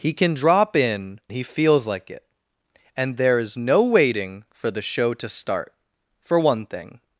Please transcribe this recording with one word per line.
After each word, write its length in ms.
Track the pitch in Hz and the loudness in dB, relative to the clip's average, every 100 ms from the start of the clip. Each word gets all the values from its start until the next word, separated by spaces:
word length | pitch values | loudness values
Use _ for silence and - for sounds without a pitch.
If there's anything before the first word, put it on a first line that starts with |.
He 120 | 156 | -4
can 200 | 156 175 | 0 0
drop 420 | 147 151 185 208 | 2 4 4 4
in 440 | 156 123 104 95 98 _ | 2 0 -2 -6 -16 _
he 120 | 120 | -10
feels 440 | 123 - 156 147 107 | -8 0 4 4 2
like 240 | 95 - | -6 -8
it 140 | - _ _ _ _ _ _ _ | -20 _ _ _ _ _ _ _
and 220 | - 131 123 | -8 -6 0
there 220 | 127 123 | 2 2
is 180 | 110 120 | -2 -6
no 260 | 120 165 | 2 2
waiting 600 | 247 220 135 107 95 98 _ | 4 4 2 0 -6 -12 _
for 180 | _ 117 | _ -6
the 120 | 104 | -6
show 320 | - - 120 | -6 -2 -2
to 120 | 120 113 | -2 -8
start, 460 | - - 95 - _ _ _ _ _ | -8 -4 -6 -6 _ _ _ _ _
for 160 | _ 170 | _ 2
one 280 | 156 113 107 | 2 0 -6
thing. 340 | 90 82 - _ | -12 -14 -20 _